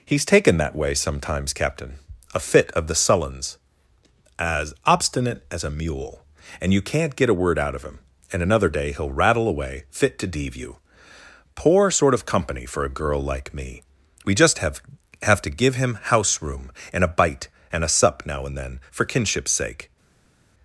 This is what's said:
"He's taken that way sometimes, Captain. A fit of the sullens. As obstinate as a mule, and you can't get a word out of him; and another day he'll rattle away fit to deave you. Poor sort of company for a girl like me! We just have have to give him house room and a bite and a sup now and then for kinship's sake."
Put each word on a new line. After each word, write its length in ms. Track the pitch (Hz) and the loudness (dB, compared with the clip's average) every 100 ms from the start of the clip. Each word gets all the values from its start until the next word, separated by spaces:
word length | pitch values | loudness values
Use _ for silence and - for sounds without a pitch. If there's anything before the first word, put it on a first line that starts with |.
"He's 200 | - 143 | 0 -2
taken 320 | - 202 202 85 | 4 6 6 4
that 180 | 73 | 0
way 180 | 78 73 | -2 -2
sometimes, 600 | 71 - 71 - 73 69 | -2 -2 -4 -4 -6 -6
Captain. 420 | - 71 - 62 67 - - _ | -4 -4 -4 -16 -16 -20 -20 _
A 60 | - | -8
fit 320 | - 147 - | 4 4 4
of 160 | - 80 | -4 -2
the 80 | |
sullens. 600 | 85 - 98 69 65 - - _ _ _ _ _ _ _ - | 0 2 2 0 -8 -12 -12 _ _ _ _ _ _ _ -6
As 340 | 85 78 76 - | -4 -4 -6 -2
obstinate 600 | 151 180 - - 123 - _ | 2 2 2 -2 -4 -6 _
as 120 | 85 | -8
a 80 | 76 | -6
mule, 520 | 76 80 67 - - _ _ - - | -4 -6 -6 -10 -14 _ _ -20 -6
and 140 | 87 | 0
you 80 | 98 | 0
can't 340 | - 147 160 | 2 -2 -2
get 140 | - 123 | 0 2
a 60 | |
word 240 | 90 90 78 | 4 2 0
out 160 | 71 | -2
of 80 | 67 | -6
him; 160 | 73 - _ _ _ | -12 -18 _ _ _
and 80 | 92 | -2
another 280 | 87 110 98 | 2 4 2
day 240 | 78 73 | 0 -4
he'll 180 | 71 73 | -6 -6
rattle 360 | 67 98 117 113 | 0 2 2 0
away 360 | 73 65 67 - | -2 -6 -10 -14
fit 260 | - 131 - | -2 -2 0
to 80 | 95 | -8
deave 280 | 78 69 | -6 -8
you. 220 | 64 62 - _ _ - - - - _ | -10 -16 -16 _ _ -20 -20 -20 -20 _
Poor 360 | - 151 190 196 | 2 4 6 4
sort 220 | - 139 | 4 4
of 120 | 123 | 2
company 400 | - 101 82 62 | 0 -2 -2 -10
for 180 | 60 73 | -8 -6
a 60 | 71 | -6
girl 320 | 69 76 71 | -4 -2 -2
like 320 | 69 69 - | -2 -6 -8
me! 300 | 73 64 62 _ _ _ _ | -10 -12 -14 _ _ _ _
We 100 | - | 0
just 240 | 101 160 - | 6 6 4
have 220 | 82 - - - _ _ | -4 -4 -18 -20 _ _
have 180 | - 101 | 2 2
to 100 | - | 2
give 240 | 73 127 | 0 0
him 240 | 127 131 113 | 2 -2 -2
house 400 | - 117 101 - | 0 2 2 -2
room 300 | 76 67 67 - - | -6 -8 -12 -18 -8
and 100 | 90 | 0
a 60 | 87 | 0
bite 400 | 85 87 69 - _ _ | 2 0 0 -16 _ _
and 100 | 82 | -4
a 60 | 82 | 0
sup 340 | - 101 - | 4 4 2
now 200 | - 69 | -10 -8
and 120 | 69 67 | -8 -8
then 220 | 64 65 - | -10 -12 -16
for 160 | - | -6
kinship's 460 | 117 135 101 - 69 | -2 0 -2 -2 -2
sake." 400 | - 58 - - _ _ _ _ _ _ _ | -4 -4 -8 -20 _ _ _ _ _ _ _